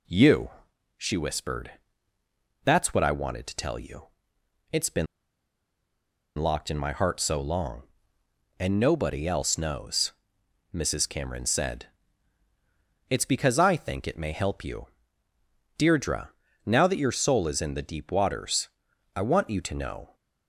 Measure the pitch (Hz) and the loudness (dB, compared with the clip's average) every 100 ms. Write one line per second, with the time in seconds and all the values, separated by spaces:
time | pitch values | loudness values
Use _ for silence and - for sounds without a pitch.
0 | _ 87 143 80 58 - _ _ _ _ | _ 8 8 8 0 -14 _ _ _ _
1 | - 92 73 - - 60 - - _ _ | -4 -2 -2 -4 -6 -8 -8 -18 _ _
2 | _ _ _ _ _ _ - 170 - 98 | _ _ _ _ _ _ 2 2 4 2
3 | 78 73 69 60 - - 69 58 - - | 2 0 -4 -6 -10 -8 -6 -8 -10 -16
4 | - _ _ _ _ _ _ 160 - 87 | -18 _ _ _ _ _ _ -4 -2 -2
5 | 80 _ _ _ _ _ _ _ _ _ | -4 _ _ _ _ _ _ _ _ _
6 | _ _ _ 76 78 78 - 76 71 69 | _ _ _ -2 0 0 -2 -4 -2 0
7 | 92 - - 76 69 87 73 57 - _ | 0 0 -2 0 0 -2 -4 -8 -18 _
8 | _ _ _ _ _ _ 92 101 127 160 | _ _ _ _ _ _ 0 2 2 2
9 | 80 69 80 82 - - 80 69 - - | 0 -2 -2 -2 -2 -2 -2 -4 -6 -4
10 | - _ _ _ _ _ _ 87 76 76 | -4 _ _ _ _ _ _ -4 -4 -2
11 | - - 65 62 64 - 67 60 - _ | -4 -4 -8 -6 -4 -2 -2 -6 -14 _
12 | _ _ _ _ _ _ _ _ _ _ | _ _ _ _ _ _ _ _ _ _
13 | _ 131 - 131 135 120 190 160 - 67 | _ -2 0 2 2 4 2 2 -4 -6
14 | - - 78 76 98 - 69 57 - _ | -6 -6 -6 -2 -2 -2 -8 -10 -14 _
15 | _ _ _ _ _ _ _ - 156 156 | _ _ _ _ _ _ _ 0 4 4
16 | - 60 - _ _ _ - 120 180 185 | 2 -4 -6 _ _ _ 2 4 4 2
17 | 135 - - 123 82 71 80 69 71 80 | 0 0 2 2 2 -2 -2 -4 -6 -8
18 | - 90 98 52 50 - - _ _ _ | -2 0 0 -2 -4 -4 -4 _ _ _
19 | _ 98 107 180 - 98 - 71 64 52 | _ -4 2 2 2 -4 -4 -6 -6 -8
20 | - _ _ _ | -14 _ _ _